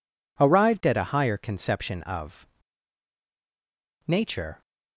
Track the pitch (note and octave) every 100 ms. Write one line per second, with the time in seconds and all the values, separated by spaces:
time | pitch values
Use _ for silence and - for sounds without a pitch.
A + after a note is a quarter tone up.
0 | _ _ _ - C#3+ F#3 A3+ A3 D3 A2+
1 | F2 C#3+ C3+ G#2 - G2 - G2+ - F#2
2 | D#2+ F2+ D2+ - - _ _ _ _ _
3 | _ _ _ _ _ _ _ _ _ _
4 | - F3 A3+ - D#2+ D2+ _ _ _